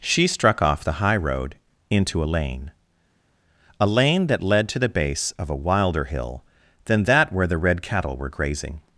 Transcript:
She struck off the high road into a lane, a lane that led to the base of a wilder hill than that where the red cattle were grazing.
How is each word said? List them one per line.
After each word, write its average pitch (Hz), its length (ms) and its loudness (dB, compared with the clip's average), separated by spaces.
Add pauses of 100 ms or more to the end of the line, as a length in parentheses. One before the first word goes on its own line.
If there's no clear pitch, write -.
She - 240 2
struck - 360 2
off 73 200 2
the 78 180 -4
high 104 180 2
road 67 380 -4 (340)
into 95 340 0
a 78 80 -2
lane, 69 400 -4 (1080)
a 104 60 4
lane 139 400 2
that 120 160 0
led 104 280 2
to 117 100 -6
the 123 80 2
base 71 500 -2
of 73 100 -6
a 73 80 -4
wilder 85 500 0
hill 65 380 -8 (420)
than 107 180 2
that 143 280 4
where 92 140 2
the 85 120 0
red 85 240 2
cattle 80 360 -4
were 69 120 -8
grazing. 73 500 -6 (180)